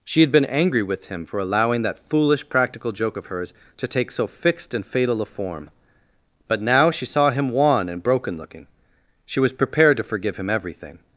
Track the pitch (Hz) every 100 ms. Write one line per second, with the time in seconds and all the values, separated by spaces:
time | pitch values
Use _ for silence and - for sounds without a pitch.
0 | - 156 156 147 139 139 180 127 98 95
1 | - 92 80 104 95 104 117 120 110 -
2 | _ 151 147 147 - 131 127 117 120 104
3 | 110 101 - 90 90 _ _ - 127 131
4 | 123 - 107 - 170 170 - 117 - 131
5 | 123 110 107 - 95 80 76 _ _ _
6 | _ _ _ _ _ 107 110 131 165 160
7 | 123 147 143 127 139 120 147 123 90 87
8 | 101 127 101 82 78 80 69 _ _ _
9 | _ _ - - 131 - 135 151 156 120
10 | - 104 98 90 95 110 87 80 76 78
11 | _